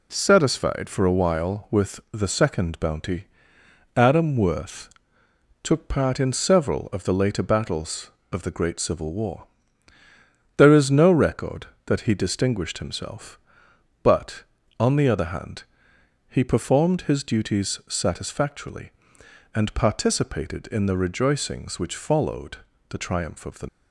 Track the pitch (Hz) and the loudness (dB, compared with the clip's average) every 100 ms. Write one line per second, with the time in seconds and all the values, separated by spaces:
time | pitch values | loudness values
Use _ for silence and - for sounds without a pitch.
0 | _ - - 202 135 - - - 92 - | _ -4 6 6 6 0 -4 -4 -8 0
1 | 92 92 87 80 87 104 - 104 98 - | 2 4 2 0 -2 -6 -2 0 0 -6
2 | _ 110 101 - 147 - 85 80 82 78 | _ -6 -4 2 0 2 -4 -2 -4 -4
3 | - 87 - _ _ _ _ _ _ - | -6 -8 -8 _ _ _ _ _ _ 4
4 | 120 156 160 131 92 78 71 - - _ | 4 4 0 0 0 0 -8 -16 -20 _
5 | _ _ _ _ _ _ - - _ 143 | _ _ _ _ _ _ -4 -4 _ -2
6 | 131 127 131 - - 190 127 69 - 95 | -2 0 -2 -2 2 2 2 -4 -6 -6
7 | - 95 98 101 92 107 110 80 78 - | -2 2 2 0 0 0 0 -6 -6 -12
8 | - _ _ 95 90 - 85 - - 82 | -14 _ _ -8 -8 -4 -4 -4 -6 -4
9 | 78 92 107 - - _ _ _ _ _ | -6 -6 -6 -8 -16 _ _ _ _ _
10 | - _ _ _ _ - 147 151 135 139 | -20 _ _ _ _ 6 8 8 6 6
11 | 175 170 87 - - - - _ - 98 | 6 6 2 0 -10 -10 -16 _ -2 0
12 | - 101 92 - 127 104 80 - 71 - | 0 0 -2 0 0 0 -6 -8 -10 -10
13 | - - - - _ _ _ _ _ _ | -12 -14 -18 -20 _ _ _ _ _ _
14 | 120 80 - - _ _ _ - 117 143 | 4 4 0 -18 _ _ _ -2 2 4
15 | 139 101 85 90 - 98 - _ _ _ | 2 2 -2 -6 -10 -14 -18 _ _ _
16 | _ _ _ - 123 117 - 131 170 185 | _ _ _ -2 0 0 2 2 4 0
17 | - 143 - 113 - 104 98 - _ - | 0 -2 0 -2 0 -2 -2 -6 _ -4
18 | 95 87 101 - 147 - - - - _ | -2 -4 -8 -4 -4 -6 -14 -14 -16 _
19 | _ _ - - _ 110 107 - 110 - | _ _ -20 -20 _ -2 -2 2 0 2
20 | 233 - - - 71 80 - 110 98 92 | -2 -2 -4 -4 -8 -10 -6 -2 0 0
21 | 92 85 131 147 - 64 - - 85 - | -2 0 -2 -2 -4 -8 -10 -8 -8 -8
22 | - 156 92 60 73 - _ _ _ - | -2 0 0 -6 -12 -16 _ _ _ -12
23 | - 90 82 - 76 - 69 _ _ | -4 -4 -4 -10 -16 -12 -16 _ _